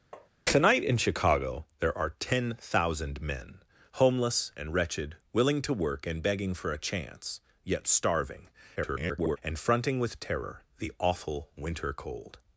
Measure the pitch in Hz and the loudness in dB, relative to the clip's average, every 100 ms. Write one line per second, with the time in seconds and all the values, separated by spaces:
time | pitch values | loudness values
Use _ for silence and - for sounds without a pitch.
0 | _ - _ _ - 143 180 262 - 120 | _ -20 _ _ 2 6 6 6 4 2
1 | - - 87 73 65 65 - _ 82 90 | 2 2 4 4 0 -8 -12 _ -2 0
2 | 78 - - 127 120 117 - 101 85 78 | -4 -4 -2 0 0 -4 0 2 2 0
3 | 73 69 73 65 50 - _ _ _ - | -4 -4 -4 -6 -8 -18 _ _ _ 4
4 | 131 127 120 - - - 76 87 85 - | 4 6 2 0 -4 -8 -2 0 0 -4
5 | 73 - _ 110 131 147 139 120 78 69 | -6 -10 _ 2 2 2 0 0 0 -2
6 | - 80 101 101 95 90 85 78 - 98 | -4 -2 0 0 -2 -2 -4 -4 -4 -4
7 | 71 - - - _ _ - 85 - - | -6 -10 -10 -10 _ _ -2 -2 2 2
8 | 104 82 65 - - _ - - - 69 | 4 2 0 -8 -16 _ -12 -6 -4 -2
9 | 78 - 82 73 - 80 - 120 131 131 | -2 0 0 0 -4 -2 2 2 2 0
10 | 120 - - 73 52 - _ _ - - | -2 -4 -4 -4 -4 -12 _ _ -8 0
11 | 90 87 - 73 - - 78 82 73 67 | 0 0 -4 -6 -6 -8 -6 -4 -4 -6
12 | - 60 50 - _ | -8 -10 -10 -20 _